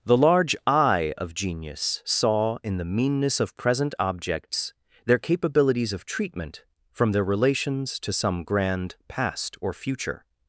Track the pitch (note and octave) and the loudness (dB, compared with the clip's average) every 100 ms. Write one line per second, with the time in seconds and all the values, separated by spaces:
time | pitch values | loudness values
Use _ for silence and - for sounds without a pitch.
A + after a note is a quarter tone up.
0 | - B2 D3+ F3+ E3 - - D3 C#3 F#2 | 4 6 6 6 2 0 2 4 4 4
1 | D#2 - F2 D#2+ G2 E2 D#2 C#2+ - - | 0 -4 -8 -4 -4 -4 -8 -6 -6 -6
2 | - - A#2 G#2+ A2 A2+ G#2+ F#2 E2+ G2+ | -4 0 2 2 0 -2 -4 -4 -2 0
3 | C3+ C#3 C#3 - G#2+ - B2 B2 C#3+ - | 0 0 0 0 -4 0 0 0 -2 -2
4 | F#2+ F2+ F#2 D#2+ _ - - _ _ _ | -2 -2 -4 -6 _ -8 -8 _ _ _
5 | - A#2+ - F3 E3 C#3+ C#3 A#2+ A2+ F#2+ | 2 2 2 -2 2 4 4 2 -2 -6
6 | - - G3 F2+ D#2 - _ _ _ - | -8 -6 -6 -6 -10 -12 _ _ _ 0
7 | A2+ G2+ F#2+ G2+ C3 C3+ - C3+ C3 - | 2 2 2 2 2 2 -2 -4 -6 -8
8 | - - G#2 F2 E2 G2+ F#2+ F#2 F#2 - | -6 -2 -2 -2 -2 0 0 -2 -4 -10
9 | _ - A#2+ - - - F#2+ F2 - C3 | _ -6 -4 -4 -12 -6 -8 -6 -6 -6
10 | - - _ _ | -6 -8 _ _